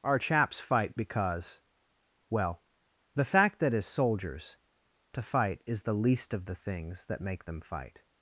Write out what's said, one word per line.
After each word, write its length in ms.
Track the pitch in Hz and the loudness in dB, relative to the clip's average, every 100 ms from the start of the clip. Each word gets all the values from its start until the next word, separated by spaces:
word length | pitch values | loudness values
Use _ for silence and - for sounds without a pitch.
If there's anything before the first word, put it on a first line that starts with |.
Our 140 | - 135 | 2 2
chaps 460 | - 156 143 - | 4 2 2 -2
fight 340 | - 123 104 - | 2 2 2 -4
because, 640 | 107 113 95 85 - - _ _ _ _ _ _ _ | -2 0 0 -2 -6 -12 _ _ _ _ _ _ _
well, 320 | 110 90 85 _ _ _ _ _ 139 | 0 0 -4 _ _ _ _ _ -2
the 100 | 139 | 2
fact 340 | 190 202 - | 4 4 2
that 140 | 151 | 2
as 120 | 113 - | 2 0
soldiers 680 | - 123 107 92 69 - - _ _ _ _ _ | 0 2 0 -4 -10 -14 -18 _ _ _ _ _
to 80 | - | -10
fight 400 | 110 135 104 - | -2 0 0 -2
is 200 | - 110 | -4 -4
the 100 | - | 0
least 400 | 104 120 127 - | 2 4 2 0
of 120 | 104 90 | -6 -4
the 100 | 90 | -8
things 500 | - 92 82 90 - | -6 -6 -6 -8 -8
that 160 | - | -6
make 220 | 95 92 | -4 -6
them 160 | - 82 | -8 -10
fight. 420 | - 78 64 - _ _ | -8 -10 -10 -18 _ _